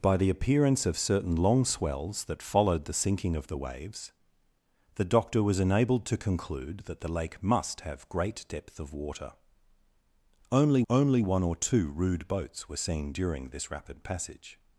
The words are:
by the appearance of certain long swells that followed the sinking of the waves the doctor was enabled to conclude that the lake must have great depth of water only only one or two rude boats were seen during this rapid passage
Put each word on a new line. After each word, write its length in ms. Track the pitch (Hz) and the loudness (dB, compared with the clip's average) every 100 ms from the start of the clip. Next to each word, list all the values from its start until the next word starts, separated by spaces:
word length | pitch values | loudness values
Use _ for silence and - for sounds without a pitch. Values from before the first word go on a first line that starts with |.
by 160 | 98 95 | 4 4
the 140 | 95 | 2
appearance 540 | 92 117 143 143 135 87 | 0 2 4 4 4 0
of 100 | 80 | -2
certain 380 | - 98 90 | 0 0 2
long 280 | 82 92 127 | 2 4 4
swells 640 | 123 - 78 67 82 104 | 2 -2 -4 -4 -6 -8
that 160 | - 80 | -8 -10
followed 440 | - 101 104 82 | 0 2 4 2
the 80 | 73 | -2
sinking 420 | - 95 98 95 | -4 -2 0 -2
of 120 | 80 - | -4 -4
the 100 | 76 | -8
waves 540 | 67 64 90 - - _ _ _ _ _ _ _ _ | -8 -10 -12 -14 -16 _ _ _ _ _ _ _ _
the 100 | - | -4
doctor 380 | 90 117 - 117 | 4 4 4 2
was 160 | 104 95 | 2 4
enabled 460 | 95 101 120 127 - | 4 4 4 0 0
to 100 | 113 | -4
conclude 640 | - 87 - 71 69 98 | -2 -2 -4 -8 -8 -12
that 200 | - 82 | -12 -10
the 100 | 82 | -6
lake 300 | 82 82 - | -4 -6 -4
must 380 | 95 117 - - | 0 0 -2 -10
have 280 | 85 67 - | -10 -12 -6
great 360 | 87 95 110 - | -4 -2 -4 -10
depth 320 | 76 - - | -12 -12 -14
of 140 | 73 | -12
water 400 | 73 73 73 67 - _ _ _ _ _ _ _ _ _ _ _ | -8 -10 -10 -14 -16 _ _ _ _ _ _ _ _ _ _ _
only 300 | 127 147 135 117 | 2 4 4 4
only 320 | 127 143 127 | 4 4 4
one 240 | 98 92 | 4 2
or 120 | 87 85 | 2 0
two 340 | - 123 78 | 2 2 2
rude 380 | 76 92 87 - | 0 0 0 -2
boats 400 | 98 73 - - | -6 -6 -12 -12
were 80 | 78 | -8
seen 360 | - 78 71 | -4 -4 -4
during 380 | 78 90 76 65 | -4 -2 -4 -8
this 200 | 69 - | -10 -10
rapid 320 | 73 - 64 | -10 -12 -16
passage 580 | - 92 - 67 - - _ | -8 -8 -8 -14 -20 -20 _